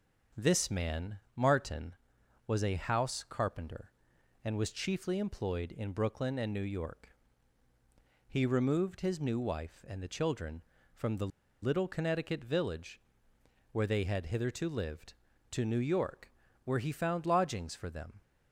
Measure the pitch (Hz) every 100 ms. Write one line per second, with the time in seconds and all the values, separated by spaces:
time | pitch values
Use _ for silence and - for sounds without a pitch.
0 | _ _ _ - 123 180 - 95 85 80
1 | 92 101 _ - 127 139 - 78 82 -
2 | _ _ _ _ - 107 104 92 - 117
3 | 131 - - - 104 - 82 - - _
4 | _ _ _ _ 110 107 107 - - 190
5 | - 185 208 - 98 87 87 - 101 95
6 | 110 - 131 135 110 101 98 98 80 -
7 | - - _ _ _ _ _ _ _ _
8 | _ _ _ 135 127 127 127 156 190 -
9 | 185 170 139 117 120 80 82 - - 95
10 | 92 - 160 131 80 80 - _ _ -
11 | 117 104 98 - _ _ 120 160 185 -
12 | 165 165 151 117 117 160 135 80 85 -
13 | _ _ _ _ _ _ _ 113 107 107
14 | 92 101 82 113 123 - 165 139 82 76
15 | - - _ _ _ - 113 117 127 185
16 | 131 - - _ _ _ - 131 139 143
17 | 170 170 160 175 175 104 82 - 90 80
18 | 78 - _ _ _